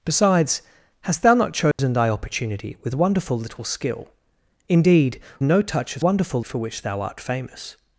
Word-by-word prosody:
Besides, 165 -3 +3 0.4
hast 170 -2 -2
thou 230 - +8
not 235 -2 +2
chosen 140 -5 +1
thy 115 -2 +2
opportunity 105 0 -5
with 125 +2 -4
wonderful 175 -5 +1
little 115 0 -10
skill, - - -5 0.6
indeed 165 -7 +5 0.2
no 165 +9 +4
touch 200 -8 -4
of 140 - -6
wonderful 175 -6 +1
for 130 +3 -7
which 115 -1 -6
thou 100 0 -5
art 95 - -8
famous? 125 0 -8
140 Hz, 160 wpm, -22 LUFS, 120-180 Hz, 0.6 s, thou